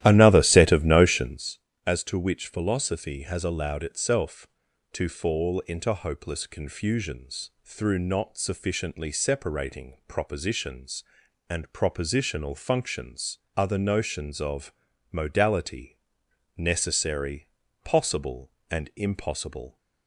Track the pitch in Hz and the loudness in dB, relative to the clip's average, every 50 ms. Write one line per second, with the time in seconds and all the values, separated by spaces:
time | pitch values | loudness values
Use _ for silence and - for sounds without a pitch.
0 | - 110 104 104 110 107 98 85 - - - 90 80 - 87 78 73 78 80 82 | 8 8 10 12 12 12 12 10 8 10 10 10 10 10 6 4 6 6 8 8
1 | 90 - - - - 62 65 - - - - _ _ _ _ _ _ 90 90 82 | 8 8 6 -2 -4 -6 -8 -12 -14 -16 -16 _ _ _ _ _ _ -2 -2 -2
2 | - - - 92 87 95 82 - - - - 90 85 92 113 - - - 85 - | -4 -6 -6 -4 -2 -2 -4 -4 -8 -10 -8 -6 -4 -2 -2 -4 -4 -6 -6 -8
3 | - 78 71 67 69 - 90 90 85 85 85 80 76 73 73 73 82 76 _ - | -8 -10 -10 -10 -8 -6 -6 -4 -4 -4 -4 -2 -4 -4 -4 -6 -8 -10 _ -8
4 | - - 120 107 80 - - - - _ _ _ _ _ _ _ _ _ - - | -2 0 0 0 0 -4 -8 -20 -20 _ _ _ _ _ _ _ _ _ -6 -4
5 | 92 82 - - - 85 78 78 85 87 90 92 - - 85 85 - 117 107 - | -4 -4 -4 -4 -4 -2 -2 0 -2 -2 -2 -4 -6 -6 -10 -6 -4 -4 -4 -4
6 | - 85 71 - - - 73 - - - - 78 76 69 - - - 104 117 117 | -6 -8 -8 -8 -8 -10 -10 -10 -10 -12 -12 -12 -12 -12 -10 -6 -4 -2 -2 -2
7 | 90 82 65 62 64 - - - - - _ _ _ - - - 107 104 98 90 | -4 -8 -10 -12 -14 -16 -14 -14 -14 -16 _ _ _ -20 -10 -4 -2 0 0 0
8 | 90 90 95 98 107 - _ - - - 90 - - 95 87 - - 82 - - | 0 -2 -2 -2 -2 -4 _ -8 -6 -6 -6 -6 -6 -6 -6 -4 -6 -8 -8 -8
9 | 80 78 76 - - - 139 135 - 87 76 73 69 67 - 67 64 65 67 _ | -10 -8 -6 -4 -2 -2 -2 -2 -4 -6 -4 -4 -6 -6 -8 -12 -16 -16 -20 _
10 | _ - - - 78 _ 78 71 80 98 117 - - - 65 64 65 - - - | _ -8 -8 -8 -6 _ -10 -6 -4 -4 -4 -4 -6 -8 -12 -14 -14 -14 -14 -14
11 | - _ _ - _ _ _ _ _ _ 85 82 82 _ - - 107 90 - - | -14 _ _ -20 _ _ _ _ _ _ -8 -8 -8 _ -4 -2 -2 -2 0 -2
12 | 85 78 113 135 135 - - 82 73 71 69 - - - 127 127 123 - - - | -4 -2 -2 -2 -2 -2 -6 -6 -6 -6 -8 -10 -4 -4 -4 -4 -2 -6 -10 -10
13 | - - - - - - - _ _ _ _ - 98 95 104 98 98 104 104 107 | -10 -14 -14 -12 -12 -12 -12 _ _ _ _ -2 -2 0 0 0 0 0 0 0
14 | 110 - - - 76 73 71 - 78 71 71 71 - - _ _ _ _ _ _ | -2 -4 -8 -8 -10 -10 -8 -6 -6 -6 -6 -8 -10 -16 _ _ _ _ _ _
15 | _ _ - 82 78 73 - 101 101 107 104 87 - - - 62 - - _ _ | _ _ -8 -6 -6 -2 0 2 2 2 2 -2 -4 -8 -14 -14 -18 -20 _ _
16 | _ _ _ _ _ _ _ _ _ _ _ - 82 85 87 - - 82 73 - | _ _ _ _ _ _ _ _ _ _ _ -4 -2 -2 0 0 -2 -2 -2 -2
17 | - 82 76 71 71 71 71 73 _ _ _ _ _ _ _ _ _ - - 160 | -2 -2 -4 -4 -6 -6 -8 -10 _ _ _ _ _ _ _ _ _ 0 0 0
18 | - - - 76 69 67 62 64 65 _ _ _ _ _ 82 80 73 - _ - | 0 0 -6 -4 -6 -6 -10 -10 -16 _ _ _ _ _ -6 -6 -6 -8 _ -4
19 | 104 101 98 - - - 73 - - 69 - 64 60 62 _ _ _ _ _ _ | -4 -4 -4 -4 -6 -8 -6 -6 -8 -10 -10 -12 -14 -14 _ _ _ _ _ _
20 | _ | _